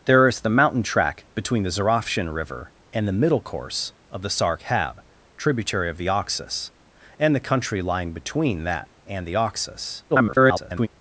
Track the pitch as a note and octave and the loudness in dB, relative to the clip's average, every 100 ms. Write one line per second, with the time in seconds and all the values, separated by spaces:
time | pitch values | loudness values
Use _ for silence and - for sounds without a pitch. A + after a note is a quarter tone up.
0 | - C3 C3 - A2 A#2 D3 C3 G2+ - | 6 6 6 4 2 4 4 2 0 0
1 | D#2 - - - G#2 A#2 F#2+ E2+ G2+ A#2 | 0 -2 -10 -8 -2 -2 0 0 2 2
2 | A2 - E2 D#2 D#2 B1+ - _ _ A#2 | 0 -4 -2 -4 -6 -10 -14 _ _ -4
3 | G#2 F#2+ D#3 C3+ - C#2+ B1+ - - - | -2 2 2 2 -2 -10 -8 -8 -8 -14
4 | _ F#2+ G2 - F#2 E2 - A#2+ D2 A1+ | _ -8 -6 0 0 0 -2 -2 -2 -8
5 | - _ _ - D3+ B2 G2+ G2+ E2+ E2 | -20 _ _ -4 -2 0 -2 -2 -4 -2
6 | F2+ G2 - - - - - _ _ _ | -2 -2 -2 -8 -6 -8 -10 _ _ _
7 | - - D#3 C#3 - C3 - G2+ F2+ F2+ | -20 0 2 2 2 0 0 -2 0 -2
8 | F2 E2 - C#3+ D#3 E2+ E2 E2+ - _ | -2 -6 -6 -2 0 -2 -4 -4 -8 _
9 | - G2 E2+ F#2+ A2+ - - - - - | -10 -8 -4 -2 -2 -4 -8 -8 -14 -14
10 | _ C#3 A2+ - C3 - - F2+ A2+ _ | _ 2 4 6 6 4 -4 -4 -4 _